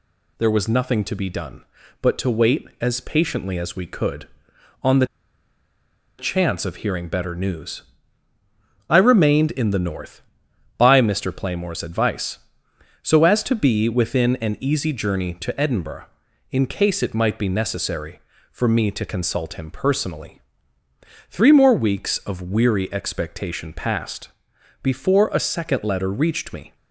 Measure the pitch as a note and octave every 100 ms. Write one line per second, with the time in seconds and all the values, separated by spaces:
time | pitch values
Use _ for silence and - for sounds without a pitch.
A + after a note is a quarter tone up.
0 | _ _ _ _ A2+ G#2+ G2 A#2+ B2 A2
1 | G2+ G2 F#2+ F2 D2+ - _ _ - _
2 | B2+ - C3 A2 A#2 C#3 - _ B2 A#2
3 | - D3+ E3+ A2+ F#2+ F2+ F2 - F2+ -
4 | G2+ D2 - - _ _ _ _ C3 C3+
5 | B2+ _ _ _ _ _ _ _ _ _
6 | _ _ - F#3 E3 F2+ F#2+ - G#2+ F2+
7 | F2 F#2 F2 F2 F#2+ E2 - - _ _
8 | _ _ _ _ _ _ _ _ _ E3
9 | A3 A3+ D3+ D3 D#3 - A2 G2 F2 D2+
10 | D#2 - _ _ _ _ _ - B2 C3+
11 | A2+ G2 F#2 - G2 F2 F2 E2 E2 F2+
12 | A#2+ C2+ - - _ _ _ _ _ _
13 | - D#3 E3 G#3 - A3 C#3 G#2+ A2+ B2
14 | A2+ C3+ A#2+ B2+ A2 G#2+ C3+ D3+ D#3+ C3+
15 | G#2 G2 F2+ E2 - - D3+ A2 D#2+ C#2
16 | - _ _ _ _ C3 C3 - G#3 -
17 | B2 A2+ A2 - G2 G2 A2+ F2 - E2
18 | D#2 - _ _ _ - A#2+ A#2 G#2+ -
19 | G#2+ F#2+ E2+ F2 D#2+ - D#2 - C#3 C3
20 | F2+ D#2 D#2 - _ _ _ _ _ _
21 | - - _ - B3 D4+ C4+ F#3+ A2 G2+
22 | - - - F2+ F2+ G#2 A#2+ G#2 F#2+ G2
23 | - - E2 - F#2 - E2 - A#2 G2
24 | D2+ - - _ _ _ _ _ C3+ B2+
25 | - G3 G#3+ D#3 - - D#3+ - G#2 F#2+
26 | F#2+ G#2 E3 - - D2+ - _ _